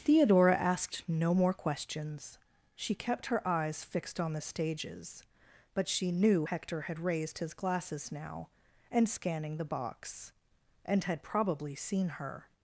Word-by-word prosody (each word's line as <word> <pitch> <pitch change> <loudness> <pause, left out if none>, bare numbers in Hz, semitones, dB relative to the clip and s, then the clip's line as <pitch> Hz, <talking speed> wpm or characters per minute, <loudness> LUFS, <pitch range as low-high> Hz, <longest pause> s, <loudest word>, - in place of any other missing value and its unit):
Theodora 200 -13 +8
asked 180 0 0
no 165 +1 +2
more 185 0 +5
questions. 150 -2 -5 0.4
She 215 - -2
kept 240 +5 -3
her 230 -6 0
eyes 160 -3 0
fixed 180 +1 -5
on 165 -2 -1
the 155 - -4
stages, 155 - -5 0.5
but 190 -2 0
she 185 -2 +1
knew 180 -3 +5
Hector 165 -1 -4
had 165 -2 -6
raised 165 -2 -2
his 165 -1 -5
glasses 180 -6 -3
now 80 - -9 0.4
and 230 -2 +5
scanning 155 -7 -3
the 165 - -3
box, - - -7 0.5
and 195 -2 +2
had 170 -6 -3
probably 150 -10 -1
seen 190 +1 -1
her. - - -9
170 Hz, 145 wpm, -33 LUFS, 155-185 Hz, 0.5 s, Theodora